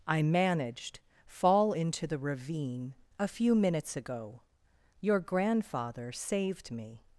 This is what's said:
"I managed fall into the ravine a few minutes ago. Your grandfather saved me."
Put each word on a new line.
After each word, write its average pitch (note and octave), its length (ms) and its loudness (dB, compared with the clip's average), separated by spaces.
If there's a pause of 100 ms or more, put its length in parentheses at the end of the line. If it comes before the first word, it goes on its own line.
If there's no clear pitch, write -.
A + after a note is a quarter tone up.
"I D#3 140 2
managed D#3+ 760 0 (280)
fall G3+ 460 4
into D#3+ 360 -2
the D3+ 100 -2
ravine C3+ 800 -4 (220)
a G3+ 100 -2
few A#3 280 2
minutes F3 400 2
ago. A#2 460 -8 (600)
Your G3+ 180 2
grandfather D#3+ 920 -2
saved F#3+ 600 -4
me." A2+ 320 -12 (140)